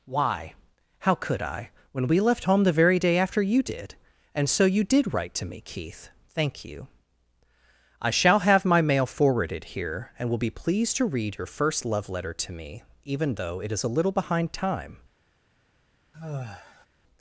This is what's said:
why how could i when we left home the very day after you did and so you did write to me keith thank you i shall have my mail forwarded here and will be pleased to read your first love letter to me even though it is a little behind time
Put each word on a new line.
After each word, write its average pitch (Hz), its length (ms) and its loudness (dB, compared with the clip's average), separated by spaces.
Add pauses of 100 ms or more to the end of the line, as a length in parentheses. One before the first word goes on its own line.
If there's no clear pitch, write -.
why 120 500 -2 (440)
how 190 140 2
could - 300 -2
i 80 260 -8 (220)
when 127 160 -2
we 160 120 4
left 226 260 0
home 196 200 4
the 190 80 6
very 170 280 4
day 170 180 2
after 190 240 0
you 208 200 2
did - 340 -8 (380)
and 143 160 0
so - 140 2
you 190 220 4
did 254 280 2
write 90 220 -2
to 104 100 -6
me 87 140 -10
keith - 500 -12 (200)
thank 151 340 -4
you 80 240 -12 (1120)
i 117 80 -2
shall 180 300 4
have 190 240 4
my 170 180 4
mail 139 240 2
forwarded 110 680 0
here 90 420 -6
and 123 120 -4
will 117 80 0
be 113 120 -2
pleased 202 480 -2
to 262 80 0
read 117 320 -4
your 92 100 -8
first - 360 -4
love 104 240 -2
letter 87 260 -6
to - 200 -8
me 82 300 -12 (200)
even 139 320 -2
though 90 260 -6
it 104 120 -4
is 101 100 -4
a 117 100 -4
little 170 200 0
behind 170 400 -2
time 170 460 -6 (2250)